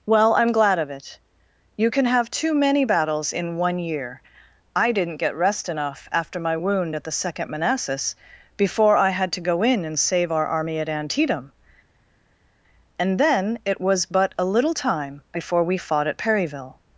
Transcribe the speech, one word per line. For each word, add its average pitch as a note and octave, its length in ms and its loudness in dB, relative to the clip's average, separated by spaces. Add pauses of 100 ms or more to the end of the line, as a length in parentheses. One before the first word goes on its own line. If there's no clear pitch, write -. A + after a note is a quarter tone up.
"Well, A3 260 6
I'm A#3 180 2
glad G#3+ 280 4
of D3 100 -4
it. C#3 300 -14 (580)
You A3+ 140 2
can C4+ 140 2
have A#3+ 260 2
too D#4 240 -2
many C#4 300 2
battles D#3 480 0
in E3+ 240 -4
one F3 200 0
year. C#3+ 460 -6 (520)
I A3+ 180 2
didn't E3+ 280 -4
get C#3+ 140 -2
rest F#3 340 0
enough D3 420 -6
after E3 280 -4
my E3 180 -2
wound F3 400 -2
at D#3 100 -6
the D#3+ 80 -8
Second - 380 -6
Manassas D#3 640 -4 (420)
before G#3+ 380 4
I F#3+ 140 4
had F#3 240 -2
to F3 140 -6
go F3 160 2
in A#3 220 2
and D#3 140 -4
save F3 320 0
our D#3 140 0
army D#3+ 340 -2
at D#3 100 -2
Antietam, D3+ 600 -2 (1500)
and F#3 220 0
then A#3 460 2
it G3 160 -2
was F#3+ 240 2
but F#3+ 340 2
a F#3 60 0
little A#3+ 280 2
time D3 480 -4 (120)
before E3+ 320 0
we F#3 120 0
fought D3 300 0
at D3+ 100 -2
Perryville. C#3+ 600 -2 (200)